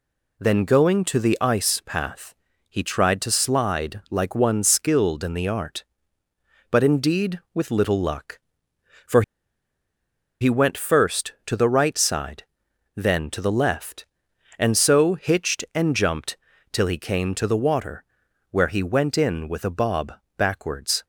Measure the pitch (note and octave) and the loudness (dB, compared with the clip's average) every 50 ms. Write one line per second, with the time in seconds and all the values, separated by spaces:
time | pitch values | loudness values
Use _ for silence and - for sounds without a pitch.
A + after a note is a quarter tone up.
0 | _ _ _ _ _ _ _ _ G2 A2 G#2 G2+ G2+ F2+ B2+ C3+ D3+ F3 F#3+ G3+ | _ _ _ _ _ _ _ _ 0 2 2 2 2 4 4 6 6 4 4 2
1 | F#3 - - B2 A2 A#2 A2 - - B2+ A#2 G2+ - - - - _ - - E2+ | 0 0 -2 0 2 2 2 2 2 0 0 0 0 -2 -4 -4 _ -6 -6 -4
2 | D2 C#2 - - - - _ _ _ _ _ _ _ _ _ G2+ F2 - - - | -4 -6 -10 -14 -20 -20 _ _ _ _ _ _ _ _ _ -6 -6 -4 0 2
3 | G2 F#2 F#2+ G2 - A#2+ - - - - B2+ C3+ A#2+ G#2 F2+ D#2 D#2 D#2 - G#2 | 4 4 4 0 -2 -4 -2 -2 0 0 0 0 0 0 -2 -2 -4 -6 -8 -14
4 | _ _ G2 F#2+ F#2+ F#2+ - A#2 A#2+ A#2 A2 G#2+ G2+ - - - - D#3 D#3 C#3 | _ _ -2 -2 -2 -2 0 2 2 2 2 2 2 0 0 0 0 0 2 2
5 | G#2+ F2 D#2 D2 F#2+ E2+ E2+ F2 F2+ F#2+ A2 A2 E2 D2+ _ - _ _ _ _ | 2 2 0 -2 -6 -4 -4 -2 -2 -2 -2 -4 -6 -8 _ -16 _ _ _ _
6 | _ _ _ _ _ _ _ _ _ _ _ _ _ _ - A#2+ B2+ C#3 D3 C#3 | _ _ _ _ _ _ _ _ _ _ _ _ _ _ 2 4 4 4 4 2
7 | C3 D3+ E3+ F#3 G3+ G3 F3+ F3 _ _ _ E3 D#3+ - A#2 G#2 G#2 G#2+ G2+ G2 | 2 0 0 0 -2 -4 -4 -8 _ _ _ -6 -4 0 2 2 2 2 2 0
8 | F2+ D#2+ D2+ C#2 _ - - _ _ _ _ _ _ _ _ _ _ _ _ - | 0 -2 -4 -6 _ -18 -20 _ _ _ _ _ _ _ _ _ _ _ _ -20
9 | _ _ - A#2+ G#2 _ _ _ _ _ _ _ _ _ _ _ _ _ _ _ | _ _ 4 4 4 _ _ _ _ _ _ _ _ _ _ _ _ _ _ _
10 | _ _ _ _ _ _ _ _ B2 B2+ A#2+ B2 C#3 C#3 - - - - E3 D3+ | _ _ _ _ _ _ _ _ 0 0 2 2 2 0 0 -6 -2 2 4 4
11 | A#2+ - - - - - _ _ _ - B2 G#2 A#2+ A#2+ B2 C3 C#3+ D#3 - - | 4 2 0 -6 -8 -8 _ _ _ -6 0 2 2 2 4 2 2 2 0 -2
12 | - - - D2+ C#2+ C#2 C#2 - _ _ _ _ _ _ _ _ _ _ _ G#2 | -2 -2 -2 -4 -6 -8 -14 -18 _ _ _ _ _ _ _ _ _ _ _ -2
13 | G2 G#2 F2+ E2 D#2 D2+ - - F2+ G2+ G#2 A#2 C#3+ B2+ E2 - - - - - | 0 0 0 0 -2 -6 -8 -2 -2 0 0 2 0 0 -2 -4 -10 -16 -18 -18
14 | - _ _ _ _ _ _ _ _ _ - - - A2+ A2 - - - C#3+ C#3+ | -20 _ _ _ _ _ _ _ _ _ -6 -2 0 0 2 2 4 4 4 4
15 | D#3 E3+ F#3 D#3 - - D#3+ F3+ - - - - - _ _ D#3+ E3 D#3+ C#3 G#2 | 4 2 0 -2 0 0 0 0 0 -4 -6 -6 -8 _ _ 0 0 0 2 2
16 | G#2 E2+ E2 D#2 - - - _ _ _ _ _ _ _ - - G2+ F2+ F2+ D#2 | 0 0 0 -2 -6 -10 -14 _ _ _ _ _ _ _ -2 -2 0 0 -2 -4
17 | - - G2+ F2+ F#2 F#2+ F#2+ - A2+ G2+ A2 A2 A#2+ D3+ D#3 C3 - D2 - - | -4 -4 -2 -2 -2 -2 -2 -4 -2 -2 -2 0 0 -2 -2 -2 -4 -8 -14 -14
18 | _ _ _ _ _ _ _ _ _ _ - F#2+ F2+ D#2 G#2+ G2+ F#2 F2 G#2+ C3+ | _ _ _ _ _ _ _ _ _ _ 0 0 0 2 0 -4 -2 0 0 0
19 | D3 D3 - D#3 D#3 A#2 F2 D#2+ D#2 D#2 E2 D2+ - G2 E2+ F2 A#2 A2+ F#2+ D#2+ | 0 0 0 0 0 0 0 -4 -4 -6 -6 -6 -6 -6 -4 -2 -2 -2 -2 -4
20 | D2 - - _ _ _ _ - G2+ F#2+ G2 _ - E2 C#2+ C#2 C2+ - - - | -4 -6 -12 _ _ _ _ -2 -2 -2 -2 _ -8 -8 -8 -8 -4 -4 -4 -4
21 | - | -4